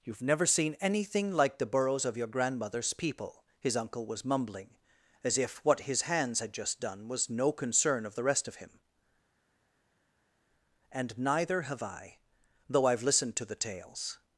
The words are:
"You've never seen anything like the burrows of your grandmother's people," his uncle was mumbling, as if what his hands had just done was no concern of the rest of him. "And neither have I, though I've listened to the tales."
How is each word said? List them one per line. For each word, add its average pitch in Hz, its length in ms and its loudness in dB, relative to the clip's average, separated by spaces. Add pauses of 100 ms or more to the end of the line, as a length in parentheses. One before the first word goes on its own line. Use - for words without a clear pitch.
"You've 113 180 -10
never 151 240 2
seen 156 360 2
anything 202 500 0
like 143 260 4
the 131 80 0
burrows 131 400 2
of 117 120 0
your 120 100 -2
grandmother's 120 680 -2
people," - 500 -6 (160)
his 120 180 0
uncle 113 280 -4
was 110 200 -8
mumbling, 113 520 -2 (460)
as 123 140 2
if 127 260 -2
what 147 180 4
his 135 220 -2
hands 147 360 0
had 110 160 -4
just - 260 -6
done 104 280 -6
was 120 220 -4
no 127 220 2
concern 123 540 0
of 104 100 -10
the 120 80 -4
rest 135 240 2
of - 80 -12
him. - 240 -20 (2000)
"And 123 260 -4
neither 156 460 0
have 127 200 -6
I, 98 360 -12 (500)
though 131 160 6
I've 123 180 4
listened 127 340 2
to 123 80 -4
the 104 100 -8
tales." - 640 -8 (180)